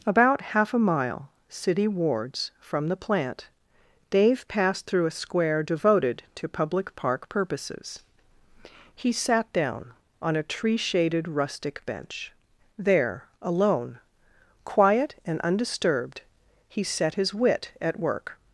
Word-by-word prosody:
About 235 +6 +6
half 215 +1 +1
a 245 - +3
mile 140 - +1 0.2
city 200 +3 0
wards 155 - -2
from 150 0 -3
the 185 - 0
plant 185 - -3 0.6
Dave 220 +6 +4
passed 195 -2 0
through 180 -4 +2
a - - 0
square 160 -1 0
devoted 165 - +2
to 160 - -6
public 180 +4 -3
park 125 0 -2
purposes. 195 -3 -5 0.9
He 250 -2 0
sat 230 -1 +1
down 125 - -2 0.3
on 165 -1 0
a 155 - +1
tree 225 +8 -1
shaded 170 -6 +1
rustic 145 -1 -4
bench. - - -8 0.5
There, 195 -2 +2 0.2
alone, 175 -9 +1 0.7
quiet 215 +9 +4
and 160 -2 -3
undisturbed, 195 +8 0 0.5
he 210 - -4
set 160 -4 0
his 195 -1 0
wit 240 +4 +1
at - - -2
work. - - -4
185 Hz, 125 wpm, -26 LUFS, 155-210 Hz, 0.9 s, About